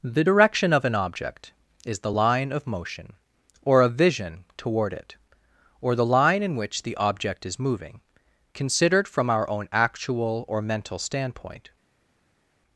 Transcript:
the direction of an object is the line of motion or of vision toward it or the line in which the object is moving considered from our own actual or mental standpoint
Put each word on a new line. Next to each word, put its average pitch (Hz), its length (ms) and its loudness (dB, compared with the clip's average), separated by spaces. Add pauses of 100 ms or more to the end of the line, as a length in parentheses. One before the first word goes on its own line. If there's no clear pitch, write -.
the 131 200 -2
direction 196 520 4
of 139 120 2
an 117 100 0
object - 560 -6 (340)
is 110 140 -6
the 107 120 -4
line 120 440 0
of 143 140 -6
motion - 480 -10 (480)
or 131 180 6
of 123 140 4
vision 110 500 0 (140)
toward 110 340 -2
it - 240 -16 (640)
or 123 160 0
the 120 80 2
line 143 380 4
in 190 120 -2
which 107 280 -6
the 117 140 -8
object 104 500 -2
is 92 120 -8
moving 113 420 -4 (520)
considered 170 560 2
from 123 220 0
our 110 180 2
own 104 240 -6
actual 117 760 0
or 107 120 0
mental 107 380 -4
standpoint - 720 -8 (1040)